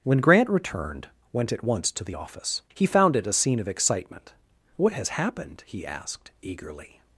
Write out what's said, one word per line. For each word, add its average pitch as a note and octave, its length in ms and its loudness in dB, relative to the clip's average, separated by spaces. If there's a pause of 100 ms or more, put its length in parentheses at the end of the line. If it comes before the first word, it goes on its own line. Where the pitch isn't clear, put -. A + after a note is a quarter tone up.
When C3+ 160 4
Grant F3+ 300 6
returned D2+ 600 -4 (220)
went A#2+ 200 -2
at A#2 120 -6
once A2 280 0
to - 120 -10
the F#2+ 120 -8
office. - 480 -8 (120)
He G3 120 2
found F#3+ 300 6
it G2+ 120 0
a G#2 60 -2
scene B2+ 260 2
of F#2+ 80 -4
excitement. - 640 -4 (440)
"What G3+ 160 2
has - 160 -6
happened?" - 560 -6
he F#2 200 -10
asked, - 460 -12 (100)
eagerly. D#2+ 600 -14 (160)